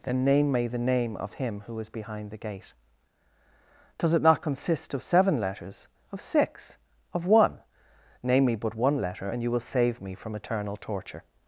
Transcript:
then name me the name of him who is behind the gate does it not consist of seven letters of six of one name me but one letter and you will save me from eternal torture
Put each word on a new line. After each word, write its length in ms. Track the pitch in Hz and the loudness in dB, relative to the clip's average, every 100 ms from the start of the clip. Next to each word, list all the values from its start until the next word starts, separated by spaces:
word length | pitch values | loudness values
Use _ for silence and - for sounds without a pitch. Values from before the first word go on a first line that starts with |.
then 220 | - 127 | -2 0
name 260 | 131 143 147 | 4 4 4
me 160 | 127 120 | 2 0
the 100 | 120 | 0
name 380 | 120 127 117 110 | 2 2 0 -4
of 180 | 101 | -8
him 280 | - 127 104 104 | -6 -6 -6 -8
who 120 | 113 | -8
is 100 | 107 | -6
behind 420 | 113 107 107 104 | -8 -8 -8 -8
the 60 | 107 | -8
gate 360 | 107 95 - - _ _ _ _ _ _ _ _ _ _ _ - | -8 -8 -12 -18 _ _ _ _ _ _ _ _ _ _ _ -2
does 160 | 165 | 2
it 80 | 160 | 4
not 200 | 156 156 | 4 4
consist 560 | 160 135 - 160 - | 0 -2 0 0 -2
of 80 | 131 | -4
seven 380 | - 175 190 139 | 2 4 4 2
letters 480 | 98 95 92 - - _ _ | -2 -6 -10 -12 -16 _ _
of 80 | 196 | -6
six 580 | - 311 220 - - - _ _ _ | 0 2 0 -4 -12 -12 _ _ _
of 120 | 175 175 | -4 4
one 340 | 220 104 71 _ _ _ _ _ _ | 6 6 0 _ _ _ _ _ _
name 220 | 123 131 | 2 4
me 120 | 131 113 | 4 2
but 180 | 113 | -2
one 260 | 110 127 147 | 0 0 2
letter 300 | 90 92 98 | -2 -4 -6
and 140 | 123 | -2
you 80 | 117 | 0
will 80 | 120 | 0
save 420 | - 127 123 113 | 0 2 2 0
me 140 | 95 92 | -8 -8
from 200 | 110 107 | -8 -8
eternal 420 | - 110 104 104 | -4 -4 -4 -6
torture 460 | - 101 - 80 _ _ | -6 -6 -6 -14 _ _